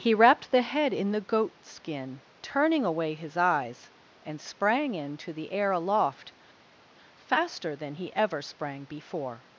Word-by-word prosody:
He 230 -2 +4
wrapped 235 +6 +8
the 255 -1 +5
head 285 +3 0
in 200 +1 -1
the 210 0 -1
goat 220 +2 -1
skin, 135 -4 -10 0.2
turning 300 +1 +2
away 165 -4 -1
his 160 +1 -11
eyes, 175 -9 +1 0.3
and 150 -1 -10
sprang 235 +5 0
into 150 +2 -8
the 155 -1 -9
air 200 +1 +1
aloft, 195 +3 0 0.8
faster 315 - -1
than 145 0 -9
he 175 +2 -9
ever 180 -9 0
sprang 140 -2 -8
before. 140 -4 -9
175 Hz, 150 wpm, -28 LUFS, 150-220 Hz, 0.8 s, wrapped